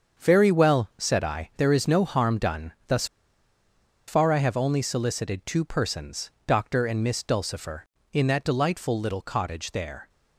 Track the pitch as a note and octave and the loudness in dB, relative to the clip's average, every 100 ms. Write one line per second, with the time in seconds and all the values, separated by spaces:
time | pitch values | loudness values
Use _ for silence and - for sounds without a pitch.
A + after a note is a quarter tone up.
0 | _ _ - F#3 G#3 E3 D#3 C#3 G#2+ _ | _ _ 4 6 6 6 6 4 0 _
1 | - G#2 D#2+ D#2 E2 - C#3 C#3+ - E3 | -2 0 0 -6 -10 -2 2 2 4 2
2 | F#3+ C3+ A2+ A2+ F#2+ D#2+ D#2+ _ _ B2 | 2 2 2 0 -2 -4 -10 _ _ -2
3 | - _ _ _ _ _ _ _ _ _ | -2 _ _ _ _ _ _ _ _ _
4 | - D#3 D#3+ D3+ C#3 A#2 C3+ C#3+ - B2+ | -2 0 2 2 2 0 0 0 -2 -2
5 | A#2+ - A2 F#2+ - E3 D#3 - A2 - | -2 -4 -6 -6 -2 -2 -2 -2 -2 -4
6 | D2 - - _ - A2+ - B2+ A#2+ A2 | -10 -12 -12 _ 0 0 0 -2 0 -2
7 | A#2 A2+ - A2 - - - D#2 - _ | -2 -4 -2 -2 -2 -8 -10 -12 -14 _
8 | _ D3 C3+ C#3 - B2+ D3+ F3+ - A2+ | _ -2 0 0 -2 0 0 -2 -4 -2
9 | G#2+ F#2+ - A#2 F2+ E2+ - G#2+ D#2 C2+ | -2 -6 -4 -4 -4 -8 -6 -6 -8 -12
10 | - _ _ | -18 _ _